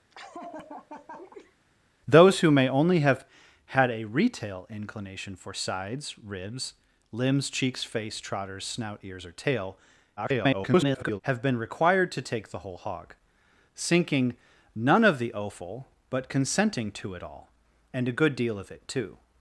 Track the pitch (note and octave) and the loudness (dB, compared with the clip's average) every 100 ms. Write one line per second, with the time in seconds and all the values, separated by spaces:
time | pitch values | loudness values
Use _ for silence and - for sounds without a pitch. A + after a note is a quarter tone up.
0 | _ - - F4 E4+ D#4 - D4+ _ D4 | _ -20 -16 -14 -12 -14 -14 -16 _ -18
1 | - D#4 F#4 - - _ _ _ _ _ | -14 -16 -16 -18 -20 _ _ _ _ _
2 | - D3 F#3+ F#3 E3 C#3 C3 C3 E3+ F3+ | 8 10 10 8 6 6 4 4 4 4
3 | C#3+ B2 - - - _ _ C3 B2+ A2 | 4 2 -4 -20 -20 _ _ 2 2 2
4 | A2 A#2+ A#3+ - G#2 F#2 F2+ G#2 G#2 A2 | -4 0 0 0 -8 -8 -10 -10 -10 -10
5 | G2 F#2+ - F#2 G2+ F#2 - F#2+ G2 C3+ | -10 -10 -12 -12 -12 -8 -6 -6 -6 -8
6 | C#3+ - G#2 F#2+ F#2+ B2+ - _ _ _ | -10 -14 -10 -10 -8 -10 -12 _ _ _
7 | _ A2 C3 C#3 C3 - C3 B2+ - A#2 | _ -2 2 2 0 -2 -2 -4 -6 -6
8 | G#2+ - - G#2 G2 F#2+ - - G#2+ G#2 | -6 -10 -8 -8 -6 -10 -10 -8 -8 -10
9 | G2 F#2 F2 - C#3+ A#2+ F#2+ - _ _ | -12 -14 -14 -6 -2 -2 -4 -10 _ _
10 | _ - A2 C3 G#2+ G2 G2 F#3 C#3 C3 | _ -10 -2 0 0 0 2 4 4 0
11 | - G2+ - B2 C3+ A#2+ A2+ - E3 F#3+ | -4 -4 -2 -2 0 -2 -4 2 4 4
12 | F3+ - C3 A#2 G2 G2 G2 F2 G#2+ E2+ | 0 -4 -6 -6 -6 -12 -12 -10 -10 -10
13 | E2+ - _ _ _ _ _ - - F3 | -14 -20 _ _ _ _ _ -10 2 2
14 | E3+ C#3+ B2 A#2 _ _ _ A2 B2 F#3+ | 4 2 0 -2 _ _ _ -2 4 6
15 | A3 C#3+ A#2 G#2 G#2 - F2 A2+ - _ | 6 2 -4 -4 -8 -10 -12 -12 -16 _
16 | _ B2+ B2+ C#3 C3+ - G#3+ C3+ G#2+ - | _ -6 -2 0 0 2 0 -2 -8 -8
17 | G#2 F2 E2+ C#2 - _ _ _ _ C3 | -12 -10 -12 -16 -20 _ _ _ _ -4
18 | B2 A#2+ D#3 B2+ A#2 G2+ F#2+ E2 - C3+ | -2 2 2 2 -2 -2 -10 -16 -6 -6
19 | F#2+ G#1+ _ _ | -6 -12 _ _